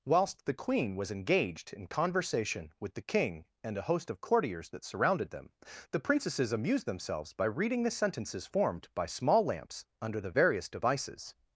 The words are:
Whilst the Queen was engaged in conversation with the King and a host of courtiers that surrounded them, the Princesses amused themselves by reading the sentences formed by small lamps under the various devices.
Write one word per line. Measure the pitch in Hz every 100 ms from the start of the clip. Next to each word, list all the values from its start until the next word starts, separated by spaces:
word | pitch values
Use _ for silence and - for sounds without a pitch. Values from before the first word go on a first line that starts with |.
Whilst | 131 165 190 -
the | -
Queen | 123 - 262 117
was | 95 98
engaged | 98 95 185 104 160 -
in | -
conversation | 95 - 175 180 180 123 107 95 82 _
with | 101
the | -
King | - 214 127 80 - _
and | 113 98
a |
host | 120 170 -
of | 101
courtiers | - 233 143 85 -
that | -
surrounded | - 98 139 180 92
them, | 71 - _ - - -
the | 180
Princesses | - 285 - - 117
amused | 110 135 269 -
themselves | 92 - 80 76
by | -
reading | 110 110 220 247
the | 233
sentences | - 208 135 104 98 -
formed | 190 170 87 -
by | -
small | 85 - 127 214
lamps | 175 85 60 - - _
under | 113 107
the | 95
various | 101 175 104 -
devices. | 92 117 139 - - - - _